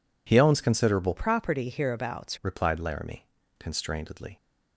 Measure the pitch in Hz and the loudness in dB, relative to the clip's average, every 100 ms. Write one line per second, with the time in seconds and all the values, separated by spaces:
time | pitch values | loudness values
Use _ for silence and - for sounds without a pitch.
0 | _ _ - 113 151 147 - 113 113 98 | _ _ 4 6 8 4 2 2 2 2
1 | 92 87 220 226 - 139 123 - 139 117 | 0 -2 -2 -2 -2 -4 -4 -4 -4 -4
2 | 120 87 - - 95 - 85 80 82 73 | -6 -8 -12 -8 -8 -2 0 0 -4 -6
3 | 78 - _ _ _ _ - 78 - 78 | -8 -12 _ _ _ _ -8 -6 -4 -6
4 | 78 80 - - _ _ _ | -6 -12 -14 -16 _ _ _